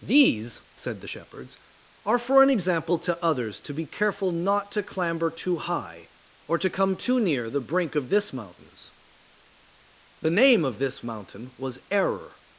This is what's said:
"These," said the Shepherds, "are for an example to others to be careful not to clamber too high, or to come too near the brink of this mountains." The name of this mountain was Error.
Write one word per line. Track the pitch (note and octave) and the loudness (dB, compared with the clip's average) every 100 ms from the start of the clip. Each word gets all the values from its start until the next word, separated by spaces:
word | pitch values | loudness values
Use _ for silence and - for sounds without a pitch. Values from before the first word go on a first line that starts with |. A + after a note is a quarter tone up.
"These," | A2+ C#4 A#3 A2 A#2 - - | 4 4 4 2 -6 -8 -10
said | - B2+ G#2 | -8 -8 -6
the | G2 | -8
Shepherds, | G#2+ - - B2+ - - - - - G3+ | -10 -12 -16 -16 -18 -20 -20 -20 -10 -2
"are | A#3 | -2
for | A#3+ C4+ | 6 6
an | C4+ | 8
example | A#3+ F3 E3+ C#3 F3 | 6 2 0 0 0
to | - E3+ | 0 0
others | E3+ C3+ A2 G2 | 2 2 -2 -6
to | - | -8
be | C#3+ D#3+ | -6 -8
careful | - G#3 - F#3+ | -2 -2 0 -2
not | E3+ F#3 G3+ G3+ | 0 0 0 -2
to | G#3+ | -6
clamber | G3+ F#3+ E3+ E3 E3 | -4 -4 -2 0 -2
too | D#3+ F3+ E3+ | -2 -2 -2
high, | D3 E3 F#2 E2+ E2 - - - - | -2 -4 -4 -14 -20 -20 -20 -20 -4
or | E3 | 0
to | F#3+ | 0
come | F#3 G3 F#3 | 2 0 2
too | - B3+ | 0 2
near | G3+ C3 A#2 | 2 0 0
the | C3+ | -4
brink | A2+ F3 E3 D3+ | 0 -2 0 -2
of | B2+ | 0
this | G3+ - | 0 0
mountains." | C3 G2 - D#2 - - - - - _ - _ _ - - - _ _ - | -4 -10 -16 -20 -18 -18 -20 -20 -20 _ -20 _ _ -20 -20 -20 _ _ -4
The | D#3+ | 0
name | F3 C4+ A3 | 4 6 6
of | C#3+ G#2 | 2 0
this | C3 - | -4 -2
mountain | A#2 A2+ F#2+ G2+ B2+ - | -6 -8 -10 -14 -14 -8
was | C3 A#2+ - | -6 -6 -2
Error. | G3+ E3 G2 D#2+ - - | 0 0 -2 -8 -20 -20